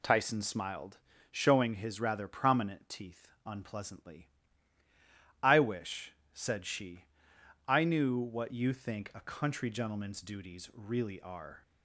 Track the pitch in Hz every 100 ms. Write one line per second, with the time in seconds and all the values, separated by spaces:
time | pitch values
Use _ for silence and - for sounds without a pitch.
0 | - 113 - 110 98 113 95 87 90 -
1 | _ - _ - - 135 120 101 113 98
2 | 113 107 98 - 135 127 101 95 _ -
3 | 95 85 - _ 110 101 - 107 101 98
4 | 87 80 82 _ _ _ _ _ _ _
5 | _ - - _ 131 151 120 90 80 -
6 | - _ _ - - 107 90 - 95 87
7 | _ _ _ - - - - 139 165 160
8 | 135 123 120 113 117 120 123 127 - 107
9 | 98 113 - - 147 143 123 107 110 104
10 | 101 101 98 101 92 90 - 113 104 120
11 | 110 95 90 87 76 69 _ _